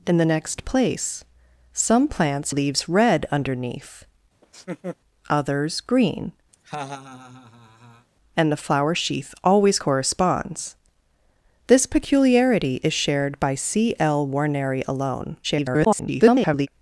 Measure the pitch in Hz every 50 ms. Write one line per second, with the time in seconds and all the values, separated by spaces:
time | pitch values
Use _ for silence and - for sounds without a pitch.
0 | _ - 175 170 165 160 160 156 - - - - - - - 262 247 170 - -
1 | - - - - - _ _ _ _ _ _ _ _ _ _ - - - 226 247
2 | 277 302 - - 175 147 139 143 147 - - 143 139 143 139 - - - 165 202
3 | 226 240 180 147 131 - 147 143 135 139 131 123 123 123 - 139 - - - -
4 | - _ _ _ _ _ _ _ _ _ _ - - - 165 _ - 185 - _
5 | _ _ _ _ _ - 151 147 139 147 139 143 147 160 - - - - 240 262
6 | 240 165 - - - - - _ _ _ _ _ _ - - 151 139 135 143 135
7 | 135 135 131 127 127 127 123 127 127 113 113 120 113 110 110 110 120 120 117 117
8 | _ _ _ _ _ _ _ 165 160 156 147 - - - 156 143 143 151 170 -
9 | - - 143 139 135 - - - - 180 196 208 202 202 190 - - 147 135 135
10 | 131 - - - 185 180 143 - - - 160 - - - - _ _ _ _ _
11 | _ _ _ _ _ _ _ _ _ _ _ _ _ - 240 269 - - - 311
12 | - - 285 277 269 262 247 240 254 254 233 175 160 135 127 120 - 160 - -
13 | - - 143 143 139 143 139 _ - 139 139 135 - - - 208 226 233 - -
14 | 160 151 147 147 147 139 135 143 151 151 143 139 135 135 131 131 - - 139 131
15 | 135 135 123 127 - - 160 - - - - 147 143 131 127 151 160 214 202 -
16 | - - 139 131 208 233 247 262 208 165 147 135 143 - _ _